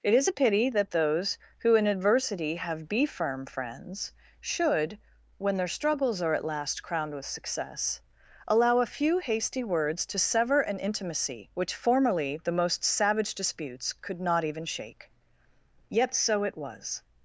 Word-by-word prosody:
It 205 - +5
is 265 +2 +5
a 385 - +4
pity 245 - +3
that 205 -4 0
those 165 +3 +1 0.2
who 230 -1 +5
in 215 -1 +4
adversity 200 -5 +2
have 160 -2 -5
be 240 - +3
firm 135 - -4
friends 130 - -7 0.3
should, 215 - 0 0.4
when 200 0 0
their 180 -1 -1
struggles 270 - 0
are 160 -2 +1
at - - -1
last 150 -2 -3
crowned 155 -3 -3
with 140 -1 -8
success, - - -3 0.5
allow 240 +2 +5
a 245 -3 +1
few 310 +4 +2
hasty 250 -5 -1
words 165 -5 0
to 195 - -4
sever 235 +8 +4
an 205 -7 -3
intimacy 170 - -3
which 180 -1 -2
formerly 235 - +2
the - - -1
most 175 0 +1
savage 215 +1 +3
disputes 135 -9 -3
could 185 -2 -9
not 170 -2 +2
even 155 +1 -5
shake. - - -7 0.8
Yet 250 +3 +1
so 215 -5 +3
it 200 - -3
was. 140 -3 -7
195 Hz, 160 wpm, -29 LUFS, 160-230 Hz, 0.8 s, It